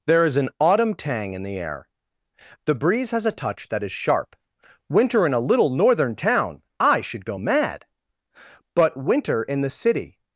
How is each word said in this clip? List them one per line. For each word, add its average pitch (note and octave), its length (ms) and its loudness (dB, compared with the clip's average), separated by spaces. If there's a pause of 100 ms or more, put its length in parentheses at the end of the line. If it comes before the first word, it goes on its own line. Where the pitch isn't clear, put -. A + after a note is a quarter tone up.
There E3 180 6
is C#3+ 100 0
an C3+ 140 2 (100)
autumn G#3 360 4
tang G#2+ 380 -6
in F#2+ 100 -8
the G2 160 -6
air. D2+ 280 -8 (760)
The D#3 80 0
breeze F#3 380 -2
has A3+ 160 -2
a G#3+ 100 -2
touch - 320 -8
that G#2 140 -4
is G2 80 -6
sharp. - 440 -2 (540)
Winter G#3 380 2
in C#3 60 2
a A#2+ 140 0
little G#3 220 2
northern C#3+ 460 2
town! C3+ 480 -2 (160)
I A#3 220 2
should G2+ 220 -10
go G2+ 140 -6
mad. F#2+ 500 -2 (920)
But E3 200 4
winter C#3 460 0
in C#3 180 -4
the C3+ 100 -2
city! C3 500 -2 (160)